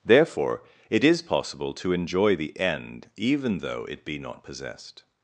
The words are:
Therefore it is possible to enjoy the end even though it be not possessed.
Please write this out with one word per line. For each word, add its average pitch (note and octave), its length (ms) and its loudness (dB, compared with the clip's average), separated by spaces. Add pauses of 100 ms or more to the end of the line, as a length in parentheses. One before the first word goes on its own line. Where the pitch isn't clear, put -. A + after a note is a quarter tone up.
Therefore F2 600 4 (260)
it A2 140 2
is E3 180 4
possible C#2+ 540 -4
to F2+ 180 -2
enjoy F2+ 420 2
the D2+ 240 -8
end A#1+ 560 -4
even B2 440 -2
though B1 300 -6
it C#2+ 140 -12
be D2+ 140 -8
not C2 260 -14
possessed. - 640 -14 (200)